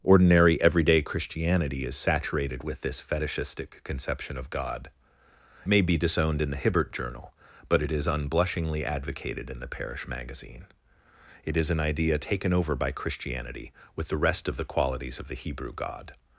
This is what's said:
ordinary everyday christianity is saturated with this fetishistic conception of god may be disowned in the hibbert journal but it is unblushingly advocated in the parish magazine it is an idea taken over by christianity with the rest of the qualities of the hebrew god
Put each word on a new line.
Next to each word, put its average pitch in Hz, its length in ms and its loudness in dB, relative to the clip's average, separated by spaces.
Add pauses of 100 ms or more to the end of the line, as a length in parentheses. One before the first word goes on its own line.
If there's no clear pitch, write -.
ordinary 87 560 8
everyday 80 440 6
christianity 80 800 -2
is 64 100 -4
saturated 71 680 -2
with 71 180 -6
this 71 200 -4
fetishistic - 840 -4
conception 69 520 -6
of 64 140 -8
god 64 400 -6 (760)
may 104 140 6
be 87 140 2
disowned 78 460 2
in 73 80 0
the 71 80 -4
hibbert 78 340 0
journal 60 400 -10 (380)
but 78 140 4
it 73 80 -2
is 76 160 0
unblushingly 78 760 0
advocated 67 680 -6
in 62 80 -8
the 60 80 -10
parish - 400 -8
magazine 62 580 -10 (800)
it 78 120 -4
is 80 140 2
an 82 100 2
idea 78 380 2
taken 95 340 -2
over 82 240 2
by 65 160 -2
christianity 60 800 -8 (220)
with 80 120 -4
the 80 100 -2
rest 82 320 0
of 65 80 -4
the 69 80 -4
qualities 64 540 -2
of 67 80 -10
the 64 80 -8
hebrew 67 360 -8
god - 420 -10 (260)